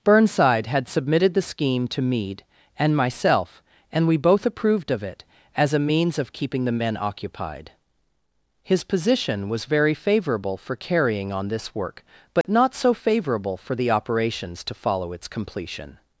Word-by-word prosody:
Burnside 205 - +6
had 130 +2 -1
submitted 165 +7 +2
the 195 - +3
scheme 130 -6 -1
to 140 - -3
Meade 110 -7 -2 0.3
and 150 0 +3
myself, 125 -3 +1 0.3
and 160 +1 +2
we 165 0 +4
both 185 - +4
approved 215 - 0
of 125 -6 -1
it, 95 -3 -10 0.3
as 150 0 +3
a 145 -1 +2
means 160 +2 +2
of 140 -7 -3
keeping 135 -3 -3
the 120 - 0
men 115 -2 -1
occupied. 105 0 -7 0.9
His 185 -3 +1
position 190 - 0
was 115 0 -4
very 150 0 +3
favorable 145 - 0
for 130 - -7
carrying 115 - 0
on 95 +1 -4
this 110 0 -6
work, - - -7 0.3
but 170 +2 +1
not 240 +5 +4
so 250 -2 +3
favorable 125 - -1
for 130 +7 -6
the 125 -1 0
operations 110 -5 -1
to - - -6
follow 90 -2 -3
its 90 - -10
completion. - - -9
135 Hz, 165 wpm, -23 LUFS, 110-170 Hz, 0.9 s, Burnside